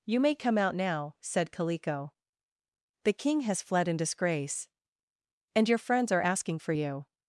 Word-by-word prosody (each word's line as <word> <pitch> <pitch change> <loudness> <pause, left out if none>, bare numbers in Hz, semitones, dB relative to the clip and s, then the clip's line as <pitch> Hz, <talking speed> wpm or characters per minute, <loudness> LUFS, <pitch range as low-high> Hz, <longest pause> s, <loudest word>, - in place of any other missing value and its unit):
"You 230 +3 +1
may 295 +2 +4
come 240 -5 +1
out 190 -3 +2
now," 160 -6 -2
said 175 -3 -1
Kaliko. 160 -4 -3 0.9
"The 210 - +4
King 295 +8 0
has 200 -8 -1
fled 180 -1 +1
in 170 -1 0
disgrace 160 -3 -1 0.9
and 220 0 +6
your 235 0 +5
friends 245 -2 +1
are 175 -1 +4
asking 175 -1 0
for 165 - -3
you." 145 -3 -3
180 Hz, 165 wpm, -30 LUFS, 160-220 Hz, 0.9 s, and